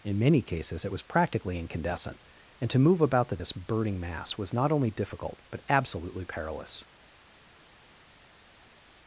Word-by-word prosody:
In 100 -1 -3
many 140 +6 +6
cases 85 -2 -2
it 100 - -5
was 95 - -3
practically 115 - 0
incandescent, 85 - -1 0.4
and 120 - -2
to 130 - +5
move 165 +6 +6
about 130 -5 +4
the - - -4
this - - -1
burning 105 0 -3
mass 85 +2 -2
was 105 +1 -3
not 145 +6 +2
only 140 -7 +2
difficult 100 - -7
but - - -11
absolutely 95 - +1
perilous. - - -4
110 Hz, 145 wpm, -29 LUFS, 90-135 Hz, 0.4 s, many